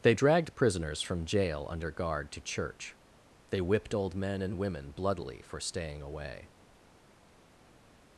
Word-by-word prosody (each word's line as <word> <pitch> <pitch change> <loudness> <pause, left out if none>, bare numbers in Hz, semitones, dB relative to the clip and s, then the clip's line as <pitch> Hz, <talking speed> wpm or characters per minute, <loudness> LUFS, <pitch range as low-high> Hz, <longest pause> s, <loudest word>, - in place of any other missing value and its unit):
They 120 - +10
dragged 155 +6 +6
prisoners 80 -4 +3
from 85 -3 -2
jail 85 -5 +1
under 80 -1 -4
guard 75 -5 -2
to - - -9
church. - - -5 0.6
They 95 - +1
whipped 100 +4 +2
old 95 -2 0
men 95 0 -2
and 95 0 -2
women 85 -8 -3
bloodily 95 +1 -2
for - - -10
staying 75 -2 -4
away. 70 -1 -10
90 Hz, 140 wpm, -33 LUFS, 75-100 Hz, 0.6 s, They